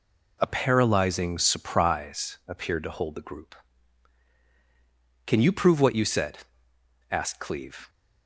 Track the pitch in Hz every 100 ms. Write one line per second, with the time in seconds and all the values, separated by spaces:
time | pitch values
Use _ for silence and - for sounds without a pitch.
0 | _ _ _ _ - - - 127 120 101
1 | 95 90 87 82 - 82 - - 85 78
2 | 69 - - - - 92 - 82 82 -
3 | 80 78 - 73 73 - _ _ _ _
4 | _ _ _ _ _ _ _ _ _ _
5 | _ _ - 110 143 208 185 156 135 113
6 | 104 - 76 - - _ _ _ _ _
7 | _ 87 - - - 76 65 - - _
8 | _ _